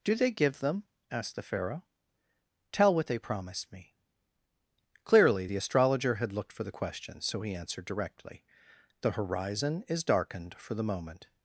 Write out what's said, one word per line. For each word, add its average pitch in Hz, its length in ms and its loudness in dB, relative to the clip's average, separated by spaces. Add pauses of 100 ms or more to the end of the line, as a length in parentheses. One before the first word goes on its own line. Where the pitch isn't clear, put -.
"Do 208 120 2
they 254 160 2
give 147 280 0
them?" 170 260 -2 (240)
asked - 280 -6
the 107 80 -6
pharaoh. 104 420 -4 (840)
"Tell 202 220 6
what 160 140 2
they 120 120 -2
promised 92 540 -8
me." - 240 -20 (1080)
Clearly 120 440 6
the 98 100 -2
astrologer 131 600 2
had 101 160 -4
looked 101 200 -4
for - 120 -8
the 98 80 -6
question, 92 500 -8
so 101 200 -4
he 107 120 -4
answered 87 320 -10
directly, - 580 -8 (580)
"The 110 100 2
horizon 104 760 -4
is 165 160 -4
darkened 87 520 0
for - 180 -10
the 110 100 -2
moment. 87 440 -6 (160)